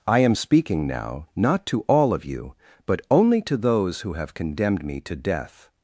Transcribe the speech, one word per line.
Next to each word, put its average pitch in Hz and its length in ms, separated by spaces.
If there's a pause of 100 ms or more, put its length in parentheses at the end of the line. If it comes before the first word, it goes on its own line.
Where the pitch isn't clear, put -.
I 113 120
am 123 140
speaking 107 560
now 62 480
not 147 300
to - 160
all 139 320
of 78 100
you, 65 300 (320)
but 95 160 (100)
only 220 300
to 143 160
those 104 440
who 90 120
have 78 200
condemned 85 480
me 71 200
to 87 140
death. 71 540 (140)